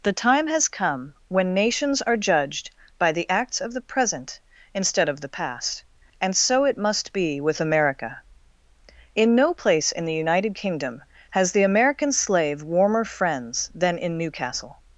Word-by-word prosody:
The 205 - +1
time 255 +9 +3
has 315 0 +3
come 145 -7 -4
when 185 -1 0
nations 240 +7 +1
are 235 0 +1
judged 155 -8 0 0.3
by 170 -2 +3
the 170 +2 -4
acts 205 +7 0
of 235 - -7
the 255 - -6
present 210 - -2 0.3
instead 190 -4 +1
of 145 0 -4
the 140 - -10
past. - - -5 0.4
And 190 0 -1
so 255 +7 +5
it 265 - +2
must 210 +1 -1
be 165 -8 -2
with 155 +2 -1
America. 150 -7 0 1.0
In 225 +2 +5
no 290 +7 +5
place 155 - +2
in 170 - -6
the 160 -1 -3
United 175 +6 0
Kingdom 145 - -6 0.3
has 185 -2 +2
the 200 -1 +4
American 275 +8 +3
Slave 160 - +1
warmer 195 +8 +2
friends 140 - -3
than 175 -1 0
in 170 -2 -4
Newcastle. 145 - -6
185 Hz, 165 wpm, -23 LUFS, 155-225 Hz, 1.0 s, so